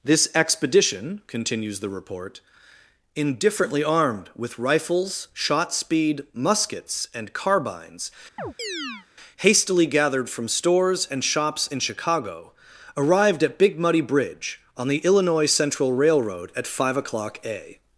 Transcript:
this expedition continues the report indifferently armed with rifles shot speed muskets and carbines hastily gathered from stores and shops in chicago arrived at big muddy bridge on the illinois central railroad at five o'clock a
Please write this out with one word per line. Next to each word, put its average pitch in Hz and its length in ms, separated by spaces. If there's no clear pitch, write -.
this 151 300
expedition 156 920
continues 110 520
the 101 100
report 95 520
indifferently 147 680
armed 147 500
with 117 240
rifles 160 760
shot 160 400
speed 156 580
muskets 131 800
and 110 220
carbines 92 760
hastily 185 480
gathered 135 460
from 117 180
stores 185 580
and 131 160
shops 151 440
in 135 120
chicago 107 760
arrived 175 460
at 143 160
big 185 200
muddy 165 220
bridge 117 600
on 127 80
the 143 140
illinois 170 520
central 139 400
railroad 123 640
at 123 120
five 131 300
o'clock 110 480
a 95 360